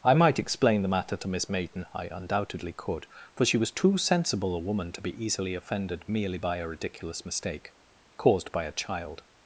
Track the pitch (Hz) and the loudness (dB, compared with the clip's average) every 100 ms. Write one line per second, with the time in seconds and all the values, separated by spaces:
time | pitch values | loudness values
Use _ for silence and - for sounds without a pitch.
0 | 123 147 165 131 - - 123 104 95 95 | 8 8 8 6 -2 4 4 6 4 2
1 | - 98 98 92 - 95 90 92 87 87 | 0 -4 -2 -2 -2 -2 -4 -8 -8 -8
2 | 87 87 90 101 101 - 87 - - 80 | -8 -8 -2 -2 0 -6 -8 -6 -4 -6
3 | - - - - 127 - 110 - 190 196 | -6 -20 -18 0 2 4 0 4 4 4
4 | - 175 165 104 95 87 87 104 85 80 | 2 0 0 -2 -2 -2 -2 -2 -4 -6
5 | 92 - 110 - 92 90 - 101 95 87 | -8 -4 -4 -2 -2 -4 -4 -4 -4 -6
6 | - 110 98 92 87 87 82 80 95 - | -4 -2 -2 -2 -2 -2 -4 -6 -6 -6
7 | 82 - 90 - 95 78 - _ _ _ | -10 -8 -8 -6 -6 -8 -12 _ _ _
8 | _ - 127 95 - - 78 - - 90 | _ 2 2 2 -2 -4 -4 -6 -6 -8
9 | 80 80 _ _ | -8 -14 _ _